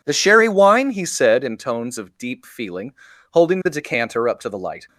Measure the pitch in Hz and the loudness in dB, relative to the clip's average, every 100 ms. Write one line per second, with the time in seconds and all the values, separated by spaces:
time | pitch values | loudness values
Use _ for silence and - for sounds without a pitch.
0 | - 143 185 220 226 196 196 226 269 202 | -2 0 4 4 4 4 6 4 0 -4
1 | 170 - 123 117 135 110 135 117 120 120 | -6 0 2 2 0 -8 -6 -6 -6 -10
2 | 98 _ 123 127 - - 104 87 120 _ | -14 _ -12 -12 -14 -12 -10 -10 -12 _
3 | - _ _ 165 170 185 180 147 - 117 | -20 _ _ 2 2 2 -2 -6 -6 -4
4 | 117 117 117 98 117 98 90 78 - | -4 -2 -2 -4 -8 -8 -10 -12 -18